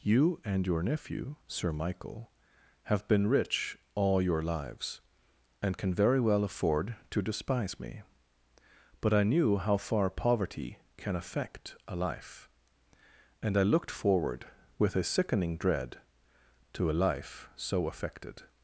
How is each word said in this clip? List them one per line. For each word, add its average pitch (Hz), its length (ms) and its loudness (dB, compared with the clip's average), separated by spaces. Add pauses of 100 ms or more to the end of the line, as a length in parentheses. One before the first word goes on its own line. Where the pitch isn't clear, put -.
You 135 400 4
and 95 220 0
your 85 160 2
nephew, 135 540 -4 (100)
Sir - 280 -4
Michael, 87 580 -6 (520)
have 104 220 -2
been 101 200 4
rich - 520 0 (160)
all 98 280 2
your 85 200 2
lives, 76 600 -6 (600)
and 98 140 0
can 92 180 0
very 120 280 4
well 104 200 4
afford 92 540 0 (140)
to 113 100 0
despise 107 580 -4
me; 110 220 -10 (1000)
but 107 100 2
I 104 120 4
knew 113 340 4
how 101 180 2
far 101 340 0
poverty 107 680 -2 (180)
can 95 200 -4
affect - 600 -8 (100)
a 95 100 -8
life, - 520 -6 (920)
and 101 160 2
I 98 40 6
looked 117 280 2
forward 80 560 0 (320)
with 101 180 2
a 92 80 2
sickening 85 540 0
dread 73 420 -2 (720)
to 85 180 0
a 78 60 0
life 80 580 -2
so 90 320 -2
affected. - 580 -10 (200)